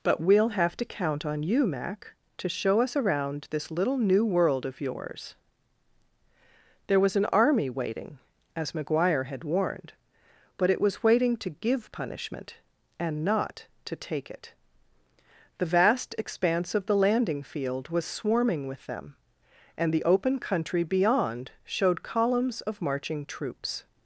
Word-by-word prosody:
But - - +2
we'll 205 +6 +6
have 175 -6 +1
to 240 - -3
count 155 -10 -3
on 150 0 -3
you, 235 - +3
Mac, 180 +6 -6 0.3
to 180 - -3
show 195 +5 +2
us 250 +2 -1
around 145 - -1
this 155 +1 -4
little 190 +12 0
new 205 -2 +4
world 175 - +2
of 135 +1 -7
yours." 135 -3 -7 1.5
There 195 -1 +5
was 195 +1 +3
an 200 0 +3
army 225 - +4
waiting, 125 +2 -6 0.4
as 160 -4 -3
McGuire 155 -2 +1
had 135 +3 -9
warned, 175 +5 -2 0.6
but 185 0 +3
it - - 0
was 205 +1 +1
waiting 240 +1 +5
to 185 - -6
give 230 - -2
punishment - - -8 0.4
and 155 -3 -3
not 210 +4 -1 0.2
to - - -5
take - - -6
it. - - -15 1.1
The 180 - 0
vast 180 +9 +4
expanse 175 -5 -1
of 205 -2 -1
the 210 - +3
landing 200 -7 +2
field 130 -2 -5
was 170 -1 -1
swarming 215 - 0
with 135 0 -10
them, 70 +1 -9 0.6
and 165 -1 0
the 160 - +1
open 195 +10 +3
country 175 -4 -1
beyond 180 - +1
showed 180 -3 +1
columns 245 +1 0
of 215 -1 -6
marching 145 +2 -3
troops. - - -6
180 Hz, 150 wpm, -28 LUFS, 150-215 Hz, 1.5 s, we'll